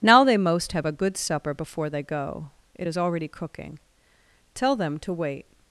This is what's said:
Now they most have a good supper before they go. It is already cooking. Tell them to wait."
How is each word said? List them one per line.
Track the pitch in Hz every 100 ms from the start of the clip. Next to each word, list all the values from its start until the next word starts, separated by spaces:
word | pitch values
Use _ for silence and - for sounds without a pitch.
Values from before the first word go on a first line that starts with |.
Now | 214 247
they | 269 214
most | 180 170 -
have | 175 156
a |
good | 147 190 185
supper | - 151 151
before | 143 156 - 151
they | 147
go. | 143 151 139 - 151 _ _
It | -
is | 170 170
already | 175 170 156
cooking. | - 160 - - 156 _ _ _ _ _ _ _
Tell | - 262
them | 262 165 151
to | -
wait." | 170 156 139 - _ _